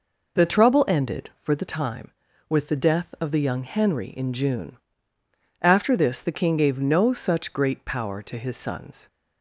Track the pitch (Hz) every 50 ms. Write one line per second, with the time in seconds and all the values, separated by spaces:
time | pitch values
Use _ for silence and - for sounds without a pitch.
0 | _ _ _ _ _ _ _ - 170 170 - 214 220 247 247 294 - - 180 147
1 | 135 113 85 71 - - _ _ _ - 151 143 185 - - 151 147 120 113 107
2 | - - _ _ _ _ _ _ _ _ 160 151 143 - 156 135 131 160 156 170
3 | 175 _ - _ 165 147 147 151 143 135 123 127 127 - - 214 214 208 165 127
4 | 95 - - - 131 131 123 123 139 139 127 113 82 - - _ _ _ _ _
5 | _ _ _ _ _ _ _ _ _ _ _ _ - 175 185 202 - - 262 185
6 | 160 123 131 - - 175 151 - 185 165 165 156 151 143 131 131 135 139 151 175
7 | 208 247 254 - - - 170 160 - - _ - 139 135 131 - _ - 135 127
8 | 113 101 98 101 107 - - 120 113 131 117 - - 120 90 - - - - -
9 | - _ _ _ _ _ _ _